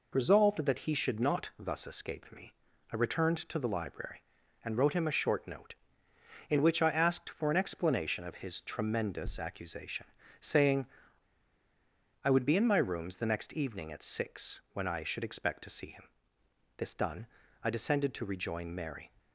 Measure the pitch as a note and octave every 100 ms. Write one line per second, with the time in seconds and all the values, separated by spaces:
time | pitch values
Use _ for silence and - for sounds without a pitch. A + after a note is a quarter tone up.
0 | _ C#3 B2+ G#3 G#3 G3+ C#3+ B2 - D3+
1 | - A2 A#2+ E3+ - - F#2 D2 - -
2 | - D2+ - - - _ _ _ _ A2
3 | A#2 - D#3+ E3 - D3+ B2 F#2 E2 -
4 | - - _ _ _ _ A2 A2 C#3+ F3+
5 | D#3+ - - G#2 - C#2+ - - _ _
6 | _ _ - - - D3 D#3 D#3+ D#3+ C#3+
7 | E3+ F3 - - D3+ E3 F#3+ - E3+ A2+
8 | D#2+ - F2 - F#2 - - - G#2+ A2+
9 | G#2+ E2 E2+ - E2 - E2 E2+ E2+ -
10 | - _ - - - D3+ C#3+ C#3 C3 -
11 | - _ _ _ _ _ _ _ _ _
12 | _ _ C#3 C3 B2+ E3+ A#3 G3 A2 E2+
13 | E2+ - A2 G#2+ - D#3 C#3 G2+ D#2+ D2+
14 | - - - - - - _ - F#2+ E2+
15 | D#2+ - A2 - - - - - F2 -
16 | - _ _ _ _ _ _ - G#2 -
17 | F2+ D#2+ A2+ - _ _ A#2 A2 - D3
18 | C#3+ - G2 F#2 G2 E2+ E2+ F2+ D#2+ D2+
19 | - _ _